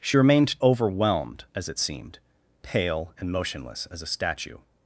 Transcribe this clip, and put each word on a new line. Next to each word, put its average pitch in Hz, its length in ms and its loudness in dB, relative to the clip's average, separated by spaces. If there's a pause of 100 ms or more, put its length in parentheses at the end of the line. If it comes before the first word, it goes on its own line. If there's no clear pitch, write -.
She - 140 2
remained 143 440 6
overwhelmed, 104 840 2 (100)
as 95 140 -8
it - 100 -10
seemed, - 400 -8 (440)
pale, 85 560 -2
and 92 100 -6
motionless 80 640 -6
as 85 100 -14
a 80 60 -12
statue. - 520 -6 (260)